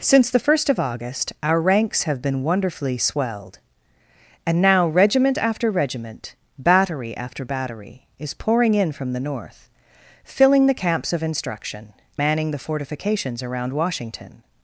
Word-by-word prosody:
Since 260 -3 +6
the 250 - +4
first 300 +3 +2
of 275 - +2
August 120 +1 -3
our 160 +2 +2
ranks 200 +5 +3
have 145 -7 -3
been 135 -2 -1
wonderfully 160 -5 -1
swelled; 115 -8 -3 0.9
and 165 0 +2
now 190 -2 +5
regiment 210 - +4
after 230 -3 0
regiment, 125 - -4 0.2
battery 165 -6 +2
after 125 +2 -8
battery, 130 -3 -7 0.2
is 150 -2 -7
pouring 230 0 +2
in 195 -7 +1
from 130 -3 -6
the 125 - -3
North, 135 -3 -8 0.6
filling 270 0 +5
the 270 - +4
camps 175 -7 -2
of 170 - -1
instruction, 110 -9 -6 0.2
manning 155 +1 0
the 145 - -4
fortifications 150 - -4
around 125 0 -5
Washington. 150 -7 -5
155 Hz, 145 wpm, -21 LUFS, 125-195 Hz, 0.9 s, Since